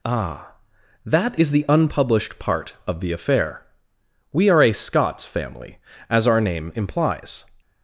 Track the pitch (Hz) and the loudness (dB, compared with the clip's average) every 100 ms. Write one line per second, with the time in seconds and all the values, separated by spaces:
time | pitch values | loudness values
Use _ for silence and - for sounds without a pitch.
0 | - 120 90 73 - _ _ _ _ _ | -2 -2 -4 -8 -16 _ _ _ _ _
1 | - 156 233 196 151 147 147 151 156 - | 0 0 0 0 2 2 4 2 4 0
2 | 127 110 - - - 82 - - - 85 | 2 2 0 -8 -4 -4 -4 -10 -8 -6
3 | 90 82 - 131 78 - _ _ _ _ | -4 -4 0 0 0 -8 _ _ _ _
4 | _ _ _ 147 202 170 123 107 - 160 | _ _ _ 0 4 6 6 2 -2 0
5 | 98 - - 90 67 62 60 - _ - | 0 -4 -6 -6 -6 -12 -16 -18 _ -20
6 | - 113 113 113 104 85 80 110 98 - | -2 2 4 2 0 -2 -6 -6 -4 -2
7 | 151 82 - - - _ _ _ | -2 -4 -8 -12 -14 _ _ _